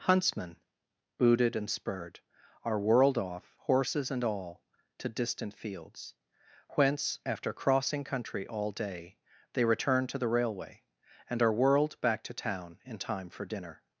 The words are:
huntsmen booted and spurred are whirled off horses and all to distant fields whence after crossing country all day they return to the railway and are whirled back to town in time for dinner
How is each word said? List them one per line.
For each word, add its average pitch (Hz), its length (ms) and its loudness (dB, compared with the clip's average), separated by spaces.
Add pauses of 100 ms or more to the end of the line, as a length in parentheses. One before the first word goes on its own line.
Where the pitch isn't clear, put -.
huntsmen 107 520 2 (600)
booted 120 360 4
and 104 140 -4
spurred 90 520 -8 (420)
are 113 160 0
whirled 120 400 6
off 90 400 -6
horses 131 500 2
and 123 140 -2
all 95 400 -4 (340)
to - 100 -8
distant 113 460 -4
fields - 640 -12 (540)
whence 143 540 0
after 110 300 -4
crossing 139 500 0
country 117 440 -6
all 107 240 -4
day 95 460 -8 (360)
they 123 120 0
return 127 420 2
to 135 100 -6
the 123 100 0
railway 110 540 -2 (480)
and 117 140 0
are 113 100 4
whirled 139 480 4
back 113 220 0
to - 100 -12
town 90 500 -6
in 120 140 -10
time 95 320 -4
for - 160 -8
dinner 92 380 -8 (160)